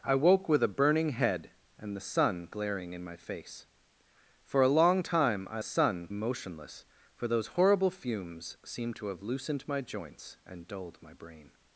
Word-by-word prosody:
I 135 - +3
woke 180 +6 +5
with 150 -1 +5
a - - +6
burning 155 +3 +3
head 130 - -1 0.3
and 105 -1 -8
the 100 - -8
sun 90 -2 0
glaring 100 -4 -4
in 90 0 -9
my 85 -1 -10
face. 85 - -11 0.8
For 135 -1 +3
a - - +7
long 170 +6 +5
time 120 - +1
I 110 0 -5
sun 85 -5 0
motionless, 100 -7 -6 0.3
for 120 - -4
those 115 -2 0
horrible 190 +1 +4
fumes 90 - -7
seemed 120 -1 -6
to 105 - -7
have 95 -2 -7
loosened 135 +6 -4
my 140 -1 -1
joints 125 - -11
and 85 -2 -14
dulled 95 -2 -10
my - - -18
brain. 80 -3 -18
110 Hz, 175 wpm, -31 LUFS, 90-145 Hz, 0.8 s, a